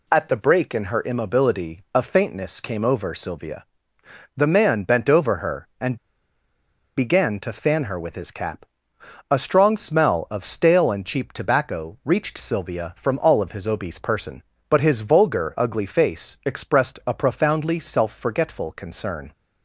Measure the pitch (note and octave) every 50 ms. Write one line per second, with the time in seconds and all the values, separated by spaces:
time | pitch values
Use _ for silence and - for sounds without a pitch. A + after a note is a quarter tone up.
0 | _ _ D#3+ D#3+ D#3 - C#3 A2 - C3 E3+ F#3 D3+ _ - A2+ G#2 F#2+ A#2 G#2+
1 | - B2 A#2+ A#2+ A2 F#2+ A2+ B2+ C#3 B2 G2 F#2+ F2 D#2+ E2 - _ _ - B2+
2 | - - - F#3 G3+ - - F#2+ F#2 - - - - - A#2 G#2 G#2+ A#2+ C3+ A2
3 | G2 F2 D#2+ - - G2 F2 D2+ E2+ D#2 C#2 - - _ _ _ _ _ _ _
4 | _ - - - - _ _ - D3 D3+ E3+ G3+ A3 F#3 A#2+ G#2 F#2+ - A#2+ A#2+
5 | G#2+ - C#3+ E3+ D3+ A#2+ G2 E2 G2 E2+ C#2+ C2+ - _ _ _ A2+ B2+ B2 A2
6 | _ _ _ _ _ _ _ _ _ _ _ _ _ _ _ _ _ _ _ -
7 | B2+ A2+ E3 F#3+ F3 A#2 G#2 F#2+ - A#2 G#2+ - - D3+ D3+ D#3+ C#3 G2+ F#2+ F2+
8 | E2+ E2+ - F#2+ E2+ - - - F#2 E2 D#2 _ - _ _ _ _ _ _ _
9 | - - - - _ _ C#3 B2+ - - - F#3 G3 G#3+ A3 G#3 - - D#3 D#3+
10 | D#3 B2 F2+ E2 - - G#2+ G2+ - - - - - E3 E3+ F#3 E3+ B2 G#2 G2+
11 | F#2+ - - C#3 A#2+ - - - A2 F2 B2 C#3+ D3 - G2 E2 D#2+ D#2+ G2+ _
12 | _ B2+ F3 G#3+ - - - - - - A#2+ G2+ F2+ F#2 F2 E2+ E2+ E2 - -
13 | - C#3 B2+ C3+ - D#3+ D3 A2 G2 - - G#2 F#2+ A2 A2 G2 G2 E2+ - -
14 | - - A2 G2+ - - C2+ C2 _ _ _ _ _ _ D3+ C#3+ C#3 D#3+ C3+ A2
15 | G#2+ G#2 D3 F3 G#3+ F3 - F#2 E2 D2+ - - B2 A#2 A2 A2 G2+ G2 - E3+
16 | D#3+ G#2+ E2 - - - - _ _ C#3 B2+ - - _ D#3 C#3 B2 - - -
17 | _ B2 A#2 - - C3 - - D#3 D3+ D3+ D#3 D3 D#3+ E3 E3 - - - C3
18 | A2 A2 - - - A#2+ A2 - - - - - F2 D#2+ - - - E2+ E2 -
19 | - G#2 F2 D2+ C#2 D2 - _ _ _ _ _